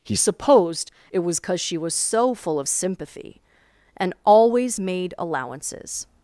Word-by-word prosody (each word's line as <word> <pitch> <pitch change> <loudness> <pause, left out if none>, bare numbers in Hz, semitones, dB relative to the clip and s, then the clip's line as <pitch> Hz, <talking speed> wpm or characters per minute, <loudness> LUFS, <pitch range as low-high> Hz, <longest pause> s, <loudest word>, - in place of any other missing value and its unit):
He - - -5
supposed 170 - +3 0.2
it 185 - -2
was 175 -2 -1
because 180 -3 -4
she 175 -1 -3
was 165 0 -4
so 235 +8 +2
full 160 -8 -4
of 140 0 -5
sympathy, 180 -1 -4 0.5
and 185 -2 -3
always 230 +2 +5
made 185 -2 -5
allowances. 150 -4 -7
180 Hz, 145 wpm, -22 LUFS, 165-210 Hz, 0.5 s, always